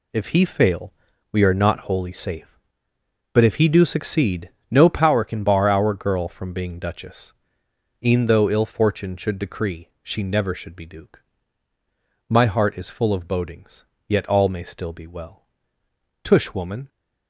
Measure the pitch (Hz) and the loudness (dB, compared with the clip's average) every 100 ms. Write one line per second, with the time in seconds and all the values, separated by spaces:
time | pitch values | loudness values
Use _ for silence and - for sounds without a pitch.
0 | _ 113 - 170 185 - 107 85 - _ | _ -6 -2 0 0 2 2 2 -10 _
1 | _ _ _ 107 98 95 104 - - 92 | _ _ _ 2 4 4 2 2 -4 -4
2 | 90 87 - 80 _ _ _ _ _ _ | -4 -8 -10 -10 _ _ _ _ _ _
3 | _ _ _ 123 113 - 160 165 170 151 | _ _ _ 2 2 4 2 4 2 0
4 | - - 120 90 90 _ _ 123 170 - | -4 -2 -2 -4 -10 _ _ 4 4 4
5 | 156 127 104 110 101 98 101 101 107 101 | 2 2 -2 -2 2 2 4 2 0 -2
6 | 101 92 85 - 92 90 90 85 87 - | -2 -2 -4 -8 -10 -6 -8 -8 -10 -10
7 | - - - _ _ _ _ _ _ _ | -16 -18 -20 _ _ _ _ _ _ _
8 | 120 120 117 110 101 107 110 - 110 - | 2 2 4 4 4 0 -2 0 0 0
9 | 95 90 - 98 101 - 107 82 - _ | -10 -6 -6 -4 -8 -4 -6 -6 -16 _
10 | - - 98 104 98 90 98 87 82 80 | -10 -6 -2 -2 -2 -8 -10 -16 -16 -18
11 | 80 - _ _ _ _ _ _ _ _ | -20 -20 _ _ _ _ _ _ _ _
12 | _ _ _ 113 120 98 104 - 87 - | _ _ _ 2 2 2 -2 -2 -14 -4
13 | 113 98 87 92 82 82 - - _ _ | -2 -2 -4 -6 -6 -12 -20 -20 _ _
14 | _ 101 - 101 98 90 87 - 85 82 | _ -4 2 2 2 -2 -12 -10 -10 -10
15 | 82 85 80 101 _ _ _ _ _ _ | -16 -14 -16 -18 _ _ _ _ _ _
16 | _ _ - 196 - 98 87 107 135 _ | _ _ 2 2 2 -8 -8 -10 -12 _
17 | _ _ | _ _